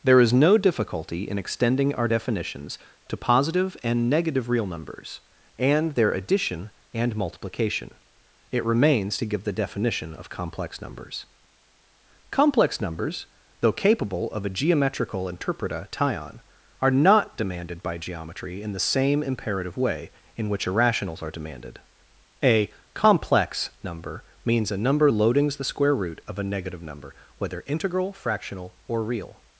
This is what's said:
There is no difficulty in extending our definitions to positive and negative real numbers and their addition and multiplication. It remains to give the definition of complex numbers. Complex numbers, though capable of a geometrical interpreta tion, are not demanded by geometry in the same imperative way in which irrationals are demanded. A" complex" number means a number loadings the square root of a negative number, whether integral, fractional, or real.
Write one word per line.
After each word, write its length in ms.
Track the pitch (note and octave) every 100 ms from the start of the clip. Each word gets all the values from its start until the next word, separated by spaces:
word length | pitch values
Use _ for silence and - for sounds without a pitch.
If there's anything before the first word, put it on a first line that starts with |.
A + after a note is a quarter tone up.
There 160 | C3 B2+
is 140 | A#2
no 240 | B2+ D#3 G#3+
difficulty 680 | F#3 - G#2+ F2 - E2+ G2+
in 80 | G2
extending 560 | - - A#2+ C3 C#3
our 140 | C#3 A#2
definitions 720 | A2+ - G2+ - - C#2+ - - _ -
to 80 | -
positive 580 | - B2 C#3+ F3+ F#3+ -
and 240 | A#2 A#2+ A#2+
negative 400 | D3+ E3 C3+ A#2+
real 180 | A#2+ G2+
numbers 540 | E2 D#2 - - - _ _ _ -
and 360 | C3 D3+ D#3+
their 200 | C#3 A2
addition 560 | F2+ F#2+ G3 - E2+ G2+ _ _
and 240 | A2+ A#2+ A2
multiplication. 760 | G2+ - F#2+ - A2 - - - _ _ _ _ _
It 140 | B2
remains 540 | A#2 A#2 D3+ B2 G2 -
to 80 | A2
give 180 | G2+
the 80 | G#2
definition 600 | F#2+ F#2+ - A#2 - D#2+
of 180 | D#2 -
complex 500 | - F2 - F2 -
numbers. 460 | C#2 B1 B1 - - _ _ _ _ _ _ _ _ _ _
Complex 500 | - D4 B3 D#3+ -
numbers, 460 | F#2+ E2 A#2+ F3 - _ _ _
though 120 | A#2
capable 580 | - G3 A3+ G2+ F2+ A2+
of 160 | G#2 G2+
a 40 |
geometrical 800 | F#2+ D#3 D#3+ C3+ - A#2+ F#2+ F#2
interpreta 600 | - - E3+ F#2+ E2 -
tion, 500 | - C#3+ F2+ D2+ - _ _ _ _
are 120 | C3
not 440 | C3 E3 G#3+ - -
demanded 460 | G2+ F2+ E2+ E2+
by 160 | F2+ E2+
geometry 640 | F2 E2 D#2+ - F2+ F#2
in 100 | G#2+
the 80 | F#2+
same 440 | - C3+ C#3 D3
imperative 520 | C#3 B2+ - G2 F2+ A2+
way 360 | B2+ D#2 D#2+ _ _ -
in 120 | G#2+
which 200 | G2+ F#2
irrationals 560 | G2 A#2+ A2 F#2+ D#2+
are 80 | D#2+
demanded. 480 | D#2+ D#2 C2 A#1+ - _ _ _ _ _ _
A" 300 | C#3 A2+ G#2 - _
complex" 760 | - A3 F#3 - A#2 E2+ - - _
number 420 | F#2+ E2 E2 F2 - _
means 260 | A2+ A#2 G#2+
a 80 | G2
number 320 | A#2+ C#3+ C#3+
loadings 480 | G#2+ G#2+ B2+ D3 -
the 80 |
square 320 | C3+ - C#3+ C3
root 240 | F2 D#2 -
of 100 | F#2
a 60 |
negative 380 | G2 G2 F#2 E2+
number, 340 | E2 D2 C#2 - - _
whether 260 | F#2+ F2 -
integral, 460 | D#3 F#3 F3+ F#3+
fractional, 640 | F#3+ A#2+ G#2 - F#2+ F#2 - -
or 140 | A#2
real. 380 | G#2+ A#2+ - - _